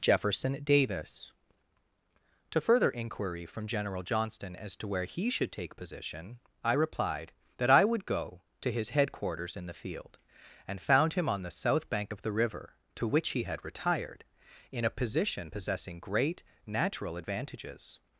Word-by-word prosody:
"Jefferson 105 Hz, +6 st, +5 dB
Davis." 145 Hz, -2 st, +2 dB, 1.2 s
To 160 Hz, -, +2 dB
further 230 Hz, +10 st, +6 dB
inquiry 100 Hz, -7 st, -5 dB
from 110 Hz, +6 st, -8 dB
General 105 Hz, -4 st, -2 dB
Johnston 105 Hz, -2 st, -2 dB
as 100 Hz, 0 st, -1 dB
to 105 Hz, -, -6 dB
where 95 Hz, -2 st, -1 dB
he 185 Hz, -, -2 dB
should 250 Hz, -, 0 dB
take -, -, -7 dB
position, 90 Hz, +10 st, -9 dB, 0.2 s
I 115 Hz, -, +4 dB
replied 155 Hz, +4 st, 0 dB, 0.2 s
that 125 Hz, +1 st, +2 dB
I 135 Hz, -, +11 dB
would 225 Hz, -1 st, +1 dB
go 90 Hz, -, -3 dB, 0.2 s
to -, -, 0 dB
his 110 Hz, -3 st, 0 dB
headquarters 95 Hz, -, 0 dB
in 90 Hz, -, -8 dB
the 85 Hz, -, -10 dB
field, -, -, -10 dB, 0.5 s
and 95 Hz, -1 st, -6 dB
found 140 Hz, +8 st, +6 dB
him 180 Hz, -4 st, 0 dB
on 100 Hz, -1 st, 0 dB
the 90 Hz, -1 st, -6 dB
south 155 Hz, -, +1 dB
bank 105 Hz, 0 st, -2 dB
of 100 Hz, -, -8 dB
the 110 Hz, -, -2 dB
river, 110 Hz, +1 st, -1 dB, 0.2 s
to -, -, -2 dB
which -, -, +3 dB
he -, -, 0 dB
had -, -, -6 dB
retired, -, -, -2 dB, 0.5 s
in 120 Hz, -3 st, -3 dB
a 115 Hz, -, +4 dB
position 125 Hz, -, 0 dB
possessing 95 Hz, -4 st, -1 dB
great 125 Hz, -, 0 dB, 0.2 s
natural -, -, -1 dB
advantages. -, -, -7 dB
110 Hz, 160 wpm, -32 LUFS, 95-140 Hz, 1.2 s, I